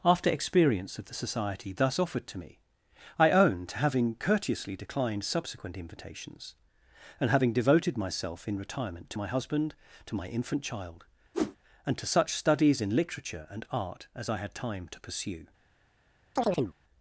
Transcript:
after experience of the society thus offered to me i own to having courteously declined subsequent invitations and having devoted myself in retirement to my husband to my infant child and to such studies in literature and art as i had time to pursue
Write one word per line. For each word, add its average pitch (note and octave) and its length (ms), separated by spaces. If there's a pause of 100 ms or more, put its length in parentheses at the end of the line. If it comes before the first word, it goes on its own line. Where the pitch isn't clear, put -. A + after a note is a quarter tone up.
after F3 280
experience B2+ 640
of G#2+ 80
the - 80
society G2+ 600
thus C3 260
offered - 280
to - 120
me - 220 (600)
i D#3+ 120
own A2 360
to - 120
having B2 360
courteously B2+ 640
declined G#2+ 480
subsequent - 520
invitations - 800 (640)
and A#2+ 120
having B2+ 200
devoted C3+ 460
myself F2+ 500
in G#2 100
retirement F#2+ 520
to - 100
my G2+ 100
husband D3+ 480 (300)
to - 100
my F2+ 120
infant - 360
child F2 440 (800)
and - 140
to - 80
such - 260
studies D3 480
in G#2 140
literature B2+ 560
and G#2 180
art G2 460
as A#2+ 120
i A2+ 100
had G2 200
time G2 380
to - 80
pursue - 460 (1500)